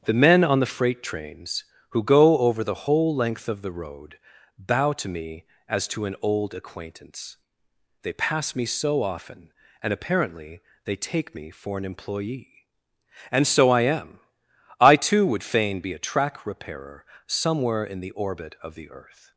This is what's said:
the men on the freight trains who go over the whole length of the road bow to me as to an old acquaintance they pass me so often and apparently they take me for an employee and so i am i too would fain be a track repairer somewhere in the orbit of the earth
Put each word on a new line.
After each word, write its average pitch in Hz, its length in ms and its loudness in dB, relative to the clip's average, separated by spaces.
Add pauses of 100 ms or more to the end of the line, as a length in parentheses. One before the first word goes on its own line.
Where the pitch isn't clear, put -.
the 110 100 2
men 165 280 6
on 139 160 2
the 127 140 0
freight 123 300 -2
trains 78 600 -10 (240)
who 117 120 -2
go 147 380 6
over 117 240 0
the 101 240 -6
whole 156 320 0
length 117 320 -2
of 101 140 -6
the 95 100 -8
road 76 460 -12 (380)
bow 127 360 -2
to - 160 -8
me 80 360 -8 (240)
as 104 200 -4
to 107 160 -6
an 98 180 -4
old 104 320 -2
acquaintance - 840 -14 (640)
they 90 100 -6
pass - 420 -4
me 123 100 -2
so 147 380 -2
often 90 500 -8 (300)
and 107 100 -2
apparently 90 680 -4 (240)
they 101 100 -4
take - 400 -6
me 78 160 -12
for 98 280 -8
an 95 60 -6
employee 101 840 -10 (680)
and 135 120 4
so 135 260 6
i 123 100 6
am 151 400 -2 (600)
i 135 140 12
too 208 320 2
would 107 160 0
fain 104 380 0
be 87 140 -6
a 78 100 -10
track - 420 -4
repairer 71 580 -12 (220)
somewhere 123 580 -2
in 98 140 -8
the 92 140 -8
orbit 90 500 -6
of 80 140 -12
the 78 140 -16
earth - 340 -20 (120)